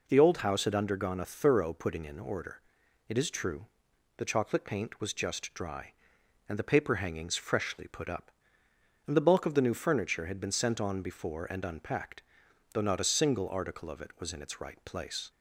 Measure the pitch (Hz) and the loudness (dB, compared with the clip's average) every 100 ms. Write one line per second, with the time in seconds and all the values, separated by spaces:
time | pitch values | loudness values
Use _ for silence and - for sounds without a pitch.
0 | _ 135 160 170 104 101 110 101 104 98 | _ 10 10 8 2 2 2 0 0 0
1 | 98 92 87 - 151 117 82 80 104 82 | -2 -2 -6 2 4 6 2 -2 -4 -4
2 | 76 73 127 95 - - _ _ _ _ | -8 -10 -8 -8 -8 -16 _ _ _ _
3 | _ 113 160 - 95 76 107 _ _ _ | _ -2 -2 -2 -4 -4 -12 _ _ _
4 | _ - 117 113 104 170 - 101 113 - | _ -8 -2 0 2 -2 -2 -4 -4 -6
5 | 107 - 92 - - - 85 69 - _ | -8 -4 -4 -4 -10 -8 -8 -8 -12 _
6 | _ _ _ _ - 104 - 147 151 104 | _ _ _ _ -8 -6 4 4 4 -2
7 | 98 80 82 - - 113 - - - - | -2 -6 -6 -6 0 0 0 -8 -12 -10
8 | 85 87 - _ _ _ _ _ _ _ | -8 -8 -10 _ _ _ _ _ _ _
9 | - 147 151 180 170 143 123 110 - 139 | 0 4 6 4 4 2 2 2 2 0
10 | 90 - 82 95 98 - 120 113 101 95 | 0 -4 -6 -6 -4 -2 0 0 -2 -2
11 | 92 - 92 78 85 95 92 82 - 131 | -6 -8 -6 -6 -6 -6 -6 -8 -6 -6
12 | - - _ _ _ _ _ 113 104 90 | -6 -16 _ _ _ _ _ -2 0 2
13 | 92 - 151 113 90 92 87 - 82 71 | 2 2 2 2 0 -2 -4 -6 -10 -10
14 | 78 - 85 76 71 - 69 - - 95 | -12 -10 -10 -10 -10 -10 -12 -12 -10 -8
15 | 71 - - _ | -6 -10 -10 _